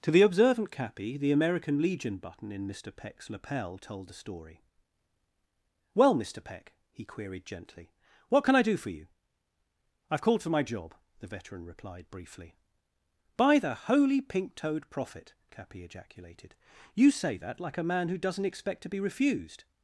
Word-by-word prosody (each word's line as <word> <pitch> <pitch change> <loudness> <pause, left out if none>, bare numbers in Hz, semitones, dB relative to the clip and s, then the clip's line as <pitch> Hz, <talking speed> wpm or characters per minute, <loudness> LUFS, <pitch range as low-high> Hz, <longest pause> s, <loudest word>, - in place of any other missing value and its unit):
To 160 - -1
the 180 +5 +9
observant 215 +1 +4
Cappy, 115 -2 -8
the 145 0 0
American 160 0 +1
Legion 155 - -2
button 90 +4 -14
in 100 -1 -8
Mister 100 0 -11
Peck's - - -16
lapel 90 +2 -8
told 95 -1 -14
the - - -19
story. 85 -4 -15 1.3
"Well, - - +7
Mister - - -6
Peck," - - -17 0.2
he - - -15
queried 95 -4 -12
gently, - - -16 0.4
"what 280 +4 +4
can 265 -1 +5
I 260 - +7
do 220 -4 +1
for 115 - -10
you?" 80 -4 -13 1.0
"I've - - -2
called 225 -1 +3
for 165 - -7
my 155 -3 +2
job," 105 -10 -10 0.2
the - - -14
veteran 90 -4 -14
replied 90 +1 -17
briefly. 90 -2 -17 0.8
"By 285 +5 +7
the - - -4
Holy 275 +2 +3
Pink 190 -8 -5
toed 155 0 -6
Prophet!" - - -10 0.2
Cappy 90 - -17
ejaculated, 85 0 -20 0.4
"you 275 +6 +8
say 290 - -3
that - - -11
like 170 -5 -8
a 175 -1 -3
man 180 -1 -1
who 185 - -3
doesn't 190 +2 -3
expect 190 +1 -8
to - - -9
be 195 - -4
refused." 265 +8 -2
155 Hz, 170 wpm, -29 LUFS, -, 1.3 s, the